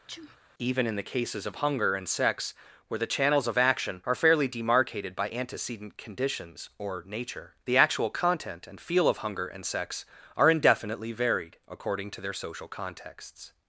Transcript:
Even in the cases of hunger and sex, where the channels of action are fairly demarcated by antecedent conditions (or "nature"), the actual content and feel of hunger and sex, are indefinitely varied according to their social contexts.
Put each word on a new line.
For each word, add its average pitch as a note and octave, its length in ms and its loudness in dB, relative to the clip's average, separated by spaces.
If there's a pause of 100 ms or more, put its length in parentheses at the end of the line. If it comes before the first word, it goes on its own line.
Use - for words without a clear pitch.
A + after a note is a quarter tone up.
(580)
Even B2 280 2
in A2 80 0
the G2+ 80 -2
cases A2+ 420 -4
of G2+ 120 -6
hunger A2+ 380 2
and F#2+ 140 -6
sex, - 460 0 (340)
where A2+ 100 -4
the A2+ 80 0
channels C#3 400 2
of A2+ 100 0
action B2+ 480 2
are B2 100 2
fairly D#3 320 6
demarcated A2+ 680 0
by G2+ 140 -2
antecedent G#2+ 680 -6
conditions F#2+ 720 -6 (100)
(or F#2+ 260 -4
"nature"), G2 500 -8 (100)
the B2 120 4
actual C3 320 4
content A2 560 -2
and F#2+ 140 -14
feel E3 300 2
of A2+ 80 2
hunger F#2+ 320 -4
and F#2+ 160 -12
sex, - 400 -6 (320)
are C3+ 120 8
indefinitely A#2 600 4
varied G#2+ 460 -2 (100)
according G2 420 -4
to G2 120 -10
their G2 120 -6
social E2+ 360 -8
contexts. - 840 -12 (160)